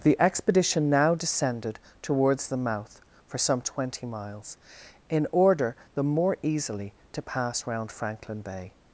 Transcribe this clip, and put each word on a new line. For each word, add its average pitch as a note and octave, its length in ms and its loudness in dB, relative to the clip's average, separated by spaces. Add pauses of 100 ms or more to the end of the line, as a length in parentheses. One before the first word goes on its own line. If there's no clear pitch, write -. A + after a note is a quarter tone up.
The D3+ 180 4
expedition F3+ 680 2
now D3 240 4
descended A#2+ 680 -2 (220)
towards C3+ 460 2
the C3+ 100 -2
mouth A2 440 -4 (260)
for - 100 -8
some B2+ 240 0
twenty - 440 -6
miles, G#2 520 -10 (520)
in D3+ 220 2
order E3+ 440 4 (180)
the C#3+ 100 0
more D#3+ 380 2
easily A2+ 520 -4 (180)
to - 100 -8
pass B2 480 -6
round A2+ 240 -4
Franklin G#2+ 500 -8
Bay. F#2+ 300 -10 (220)